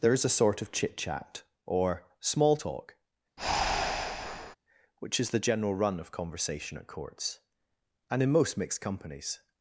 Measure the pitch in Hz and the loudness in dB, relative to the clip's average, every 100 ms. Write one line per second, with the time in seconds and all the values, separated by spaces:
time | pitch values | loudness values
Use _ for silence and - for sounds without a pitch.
0 | 117 127 127 - 107 104 107 - - - | 6 4 4 4 4 4 -4 -2 -2 -2
1 | - 71 - - _ _ - 92 92 85 | -6 -6 -8 -16 _ _ -2 2 2 0
2 | - _ - 151 151 147 - 65 - - | -8 _ -2 4 4 4 0 -8 -12 -20
3 | _ _ _ - - - - - - - | _ _ _ -8 -2 0 2 0 0 -4
4 | - - - - - - _ _ _ _ | -6 -8 -10 -12 -14 -18 _ _ _ _
5 | - - 117 117 120 110 104 95 104 90 | -4 -2 2 2 2 2 2 2 0 0
6 | 82 - 85 85 - 73 - 73 - - | -6 -8 -6 -4 -4 -4 -8 -12 -12 -10
7 | 71 - - - _ _ _ _ _ _ | -10 -8 -10 -10 _ _ _ _ _ _
8 | _ 127 131 156 123 - 85 - 107 98 | _ 0 4 4 2 0 -4 -4 -4 -6
9 | 82 69 - - _ _ | -8 -10 -10 -10 _ _